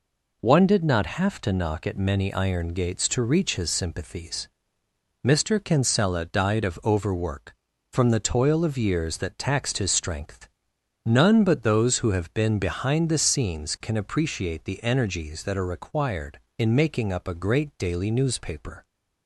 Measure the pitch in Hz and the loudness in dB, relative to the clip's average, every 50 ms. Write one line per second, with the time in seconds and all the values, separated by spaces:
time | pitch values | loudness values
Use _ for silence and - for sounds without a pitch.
0 | _ _ _ _ _ _ _ _ - 110 139 170 190 180 208 196 165 156 131 107 | _ _ _ _ _ _ _ _ 4 6 6 6 8 6 4 4 4 4 4 2
1 | 98 - - - 185 202 - - - 110 95 92 87 80 78 - - - 113 98 | 2 0 -2 0 0 -2 -2 -2 -2 0 0 0 0 -2 -4 -4 -6 -6 -4 0
2 | 98 95 101 98 95 98 - 92 95 95 92 87 85 82 85 95 90 87 92 - | 0 2 2 2 0 0 -2 0 0 0 0 -2 -2 -4 -4 -2 -4 -4 -4 -4
3 | - - - 127 120 113 143 190 190 - - - 87 - - - 98 87 - - | -4 -2 0 0 0 2 2 2 2 0 -4 -4 -4 -4 -4 -4 -4 -4 -6 -8
4 | - - - 90 85 - - - - _ _ _ _ _ _ _ _ _ _ _ | -12 -10 -12 -12 -12 -10 -10 -12 -12 _ _ _ _ _ _ _ _ _ _ _
5 | _ _ _ _ - 120 147 147 - - 220 208 - - 165 143 123 - - - | _ _ _ _ 2 2 2 2 2 0 -2 -2 0 2 2 2 2 2 0 0
6 | 104 92 90 85 85 87 - 104 95 98 107 110 107 95 82 - - 110 104 104 | 0 0 0 -2 -4 -2 0 0 2 2 0 0 -2 -2 -4 -2 0 0 0 2
7 | 98 104 92 87 87 82 71 - _ - _ _ _ _ _ _ _ _ - - | 0 -2 -2 -2 -4 -6 -6 -10 _ -20 _ _ _ _ _ _ _ _ 0 2
8 | 127 120 113 110 - - - 123 127 147 156 160 170 160 135 127 110 101 92 85 | 4 4 4 2 0 0 0 2 2 2 2 2 0 -2 -2 0 0 0 0 0
9 | 82 82 - - 95 90 - - - 127 143 139 - - - - 101 87 - - | 0 -4 -4 -6 -6 -8 -8 -6 -2 -2 -2 -2 -2 -4 -4 -2 -2 0 0 -2
10 | - 95 82 76 82 - - _ - _ _ _ _ _ _ _ _ _ _ _ | -2 -4 -6 -6 -10 -14 -18 _ -20 _ _ _ _ _ _ _ _ _ _ _
11 | _ 117 113 123 156 202 220 226 208 180 160 127 - 113 107 110 117 123 - - | _ 2 4 6 6 6 6 6 6 4 2 2 2 2 2 4 4 2 0 0
12 | - 113 95 92 87 - _ 110 110 110 110 101 95 87 - - - 131 147 160 | 0 0 0 0 -4 -4 _ 0 2 2 2 0 0 -2 -4 -4 -2 -2 0 0
13 | 170 156 160 143 - - - 147 123 95 82 78 76 76 - _ - - 113 107 | 0 0 0 0 2 0 0 0 -2 -2 -4 -6 -8 -8 -10 _ -6 -4 -4 -4
14 | 101 - - 104 - - - - 101 85 82 78 _ - 95 - - 117 127 135 | -4 -2 -2 -2 -2 -2 -4 -4 -4 -4 -4 -6 _ -10 -10 -4 -2 0 0 0
15 | 123 101 90 87 80 76 78 - - 101 98 98 92 90 87 - - - - 151 | 0 0 -2 -6 -8 -8 -12 -8 -6 -4 -4 -2 -2 -4 -4 -8 -10 -6 -4 -4
16 | 143 131 101 82 71 71 - - _ _ _ - 117 110 113 135 160 156 - - | -2 -2 -4 -6 -6 -10 -14 -20 _ _ _ -2 0 2 4 4 2 2 0 -2
17 | 113 101 92 90 _ 95 90 87 90 98 117 147 156 147 _ _ - 90 87 87 | -2 -2 -2 -4 _ -6 -8 -4 -2 0 0 0 0 -4 _ _ -4 -4 -2 -2
18 | 95 107 113 123 135 131 - - - - 80 76 - - - - _ _ _ _ | -2 -2 0 0 0 0 -2 -4 -8 -10 -10 -10 -12 -14 -16 -16 _ _ _ _
19 | _ _ _ _ _ | _ _ _ _ _